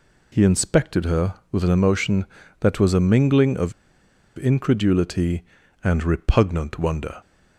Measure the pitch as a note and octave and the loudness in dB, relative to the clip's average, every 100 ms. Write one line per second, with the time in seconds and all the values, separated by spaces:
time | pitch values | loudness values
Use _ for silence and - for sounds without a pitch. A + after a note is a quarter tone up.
0 | _ _ _ - G2 F2+ - D#3 - F#2 | _ _ _ 2 2 2 0 -2 0 -4
1 | E2+ E2 F2+ - _ G2 F2+ F2+ G2 G2 | -2 -2 -2 -6 _ -2 0 2 2 0
2 | - G2 F#2 - - _ G#2 - G2 F#2 | -2 -4 -4 -16 -20 _ -2 0 0 2
3 | F#2 A#2 C#3 C#3 C3+ C3 F2 - _ _ | 2 2 2 2 2 -2 -6 -8 _ _
4 | _ _ _ - B2+ C3+ - A#2 G2+ F2+ | _ _ _ -6 -2 -2 0 0 2 0
5 | F2 - F2 F2 _ _ _ _ G2 E2 | 0 -2 -2 -4 _ _ _ _ -2 0
6 | E2 D#2+ - - G2 F2 D2 - E2 D#2 | 0 0 0 2 2 -2 -6 -4 -4 -4
7 | - - _ _ _ | -8 -14 _ _ _